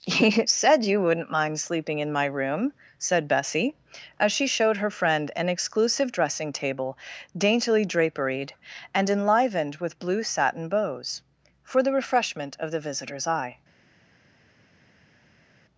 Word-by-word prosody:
'You 220 Hz, +3 st, +4 dB
said 280 Hz, -8 st, +5 dB
you 200 Hz, 0 st, +2 dB
wouldn't 165 Hz, -2 st, +1 dB
mind 155 Hz, -1 st, -1 dB
sleeping 155 Hz, -1 st, -3 dB
in 150 Hz, 0 st, -3 dB
my 145 Hz, 0 st, +1 dB
room,' 140 Hz, -, -2 dB, 0.3 s
said 170 Hz, -4 st, +1 dB
Bessie, 155 Hz, -, 0 dB, 0.4 s
as 210 Hz, 0 st, +3 dB
she 275 Hz, +7 st, +1 dB
showed 220 Hz, -4 st, +3 dB
her 210 Hz, +1 st, -1 dB
friend 160 Hz, -7 st, 0 dB
an 170 Hz, +1 st, -1 dB
exclusive 230 Hz, +8 st, +1 dB
dressing 155 Hz, -3 st, -1 dB
table, 135 Hz, -1 st, -4 dB, 0.4 s
daintily 220 Hz, +2 st, +3 dB
draperied, 150 Hz, -6 st, -1 dB, 0.4 s
and 195 Hz, 0 st, +2 dB
enlivened 200 Hz, -, +2 dB
with 170 Hz, -1 st, -7 dB
blue 185 Hz, +5 st, -2 dB
satin 165 Hz, -6 st, -1 dB
bows, 205 Hz, +2 st, -3 dB, 0.4 s
for 260 Hz, 0 st, +2 dB
the 275 Hz, -, +1 dB
refreshment 235 Hz, -, -1 dB
of 160 Hz, -1 st, -5 dB
the 165 Hz, -, -2 dB
visitor's 140 Hz, -2 st, -6 dB
eye. 155 Hz, -7 st, -3 dB
170 Hz, 135 wpm, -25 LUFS, 150-215 Hz, 0.4 s, said